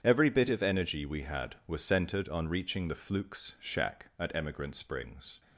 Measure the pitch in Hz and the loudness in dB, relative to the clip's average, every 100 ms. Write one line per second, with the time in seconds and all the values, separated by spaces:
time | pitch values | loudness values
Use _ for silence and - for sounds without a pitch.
0 | 120 123 151 135 123 110 98 98 87 76 | 6 6 6 6 4 4 4 2 0 -2
1 | 71 76 69 71 62 - - 80 - 95 | -4 -4 -4 -4 -6 -10 -6 -2 2 2
2 | 85 98 92 85 80 90 87 98 87 - | 4 -2 -2 -2 0 0 -2 -4 -4 -4
3 | - 98 98 - - - - - - - | -2 -4 -4 -8 -10 -10 -6 -2 -2 -4
4 | - - 85 82 76 71 71 - - 67 | -20 -6 -4 -2 -4 -6 -6 -6 -6 -8
5 | 60 73 - - _ | -8 -14 -16 -18 _